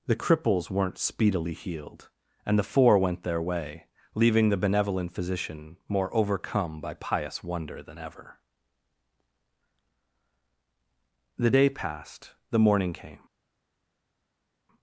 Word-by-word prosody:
The 115 - +3
cripples 155 - +1
weren't 95 -1 -1
speedily 90 -7 0
healed, 80 -2 -10 0.4
and 105 0 +2
the 105 - +3
four 120 +1 +6
went 90 -2 -1
their 85 -2 -2
way, 85 -3 -5 0.3
leaving 110 -1 +4
the 100 - +1
benevolent 100 -3 0
physician 85 -3 -6
more 100 -2 -2
overcome 100 -6 -1
by - - -7
pious - - -4
wonder 85 -3 -7
than - - -17
ever. - - -13 3.0
The 120 -1 +2
day 135 +3 +6
passed, 75 - -10 0.2
the 115 - +2
morning 100 -5 +4
came. - - -15
95 Hz, 115 wpm, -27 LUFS, 85-105 Hz, 3.0 s, four